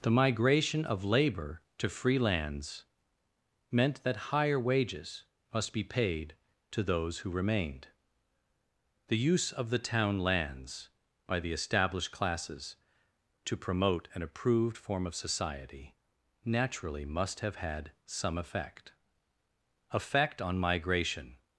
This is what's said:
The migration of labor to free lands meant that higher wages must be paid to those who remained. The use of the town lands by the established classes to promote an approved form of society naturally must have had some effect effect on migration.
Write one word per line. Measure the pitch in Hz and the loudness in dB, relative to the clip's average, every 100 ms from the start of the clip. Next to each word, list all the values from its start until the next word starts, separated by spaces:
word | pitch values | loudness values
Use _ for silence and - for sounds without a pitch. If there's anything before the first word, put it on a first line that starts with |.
The | 117 | 6
migration | 120 135 113 123 147 151 156 | 6 6 6 6 6 4 -2
of | - 101 | 0 -2
labor | 101 117 151 87 73 78 _ - | 4 4 4 0 -8 -10 _ -4
to | 104 | -4
free | - 127 131 | 0 2 4
lands | 113 87 76 71 71 - - _ _ _ _ _ _ _ _ | 4 2 0 -6 -8 -12 -16 _ _ _ _ _ _ _ _
meant | 120 135 135 | 2 2 2
that | 127 123 - | -4 -4 -2
higher | 147 151 143 | 0 2 2
wages | 120 135 117 76 82 - _ _ _ | 2 2 2 -4 -10 -14 _ _ _
must | 113 - | -4 -2
be | 113 | -4
paid | 98 127 107 80 78 - _ _ _ | -2 0 0 0 -6 -14 _ _ _
to | - | -2
those | 95 85 82 85 | 2 2 0 -4
who | 98 | -4
remained. | 90 98 110 78 65 - _ _ _ _ _ _ _ _ _ _ _ _ | 0 0 0 -2 -8 -16 _ _ _ _ _ _ _ _ _ _ _ _
The | 113 | 2
use | 139 175 - | 4 2 0
of | - 117 | -4 -2
the | 120 | -2
town | - 117 104 101 | 0 2 2 2
lands | 90 92 76 65 64 - - _ _ _ - | 2 2 0 -6 -12 -14 -16 _ _ _ -4
by | 90 | -2
the | 82 | -2
established | 78 - 107 92 92 - | -4 0 2 2 0 -4
classes | - 95 85 - 71 - - _ _ _ _ _ _ | -2 -2 -2 -6 -10 -12 -16 _ _ _ _ _ _
to | - 107 | -6 -4
promote | - 92 98 85 - | -2 2 4 2 -4
an | 92 | -8
approved | 80 - 127 117 117 113 | -8 -2 2 4 2 -2
form | - 95 90 | -4 -2 -2
of | - | -6
society | - - 85 71 67 69 73 _ _ _ _ _ 117 | -6 -4 -4 -4 -10 -14 -16 _ _ _ _ _ -2
naturally | 117 127 - 85 73 | 0 0 -2 -6 -6
must | 71 80 95 - | -4 -2 -2 -2
have | 107 - | -6 -4
had | 82 76 76 _ - | -6 -6 -8 _ -12
some | - 92 82 | -4 -2 -2
effect | 87 101 - - - _ _ _ _ _ _ _ _ _ _ | -4 -6 -6 -12 -20 _ _ _ _ _ _ _ _ _ _
effect | 110 - 139 147 - | -4 0 0 0 -2
on | 92 92 | -2 0
migration. | 87 87 82 90 82 - 64 - _ | 2 0 2 0 0 -4 -12 -20 _